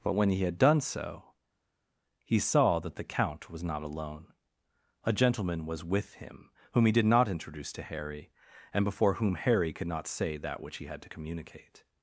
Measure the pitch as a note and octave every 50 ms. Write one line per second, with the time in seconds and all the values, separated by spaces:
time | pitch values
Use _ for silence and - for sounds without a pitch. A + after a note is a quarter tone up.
0 | _ G2 F2+ G2+ G#2 G2+ F#2+ F#2+ F#2+ F2+ E2+ E2+ B2+ C#3+ D#3+ D3+ - - - -
1 | D2 E2 E2+ - - - _ _ _ _ _ _ _ _ _ _ _ _ _ _
2 | _ _ _ _ _ _ A2+ G#2 - - - D3+ C3+ G#2 F2 E2 E2 E2+ - -
3 | - - - - A2+ F2 D2+ C#2+ - - E2+ E2 E2+ E2+ D#2 D2+ D2+ D2+ D2 D#2
4 | D#2 D2+ D2+ D#2 E2 _ _ _ _ _ _ _ _ _ _ _ _ _ _ _
5 | _ A2 G#2 - B2+ B2 A#2 - G2 F2+ E2+ E2 D#2+ D#2 E2 D#2+ E2+ E2+ F#2 G2+
6 | - - - - - - - - - _ _ _ _ _ - B2 A#2 A2 A2 A#2
7 | G#2+ G#2+ A#2 A#2+ B2 G#2+ F#2 D#2+ - - D2 D2+ D2 - - - - - D#2+ D2+
8 | D2+ D2 D2 D2 D2 _ _ _ _ - - - - - - G#2 G2+ G2+ F#2+ -
9 | A2 G2 F#2 - A2+ G2+ F2+ - - C3 A#2+ G2+ E2+ E2 D#2+ - F2+ E2+ E2 D#2+
10 | - - - - G2 E2 D#2 D2+ D#2 D#2 C#2 - - D2 - - D#2 D2 D#2 D2
11 | - - - E2 D#2 D#2+ E2+ E2 D2+ - - - - _ _ - _ _ _ _